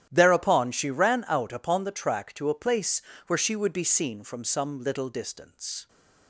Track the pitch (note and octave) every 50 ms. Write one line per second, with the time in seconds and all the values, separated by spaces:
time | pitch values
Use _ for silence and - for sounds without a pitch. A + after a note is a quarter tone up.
0 | _ _ C3 D#3 F3 F3+ F3+ E3+ - G3+ F3+ C#3 B2 B2 A#2 - - C#3+ B2+ C#3
1 | F#3 A3 B3 B3 G#3 - E3 C#3 A#2 G2+ B2 A#2 - E3+ E3+ F#3+ G3 G3 G3 -
2 | - D3+ A#2 G2+ G2+ - - - D3 D3 D3+ - - A#3+ B3 A3 F3 - - -
3 | _ - - - _ - F3 E3+ - - A3 G#3 G#3 G3 D#3 F#3 E3 - - -
4 | F3 C3 G#2+ G#2 G2+ - - A#2+ A2+ - - D3+ C#3 D3 D3 C3 A#2+ C#3 C3+ C#3
5 | C3 B2+ A#2 - G#2 - - - - - _ _ - - - - - _ _ _
6 | _ _ _ _ _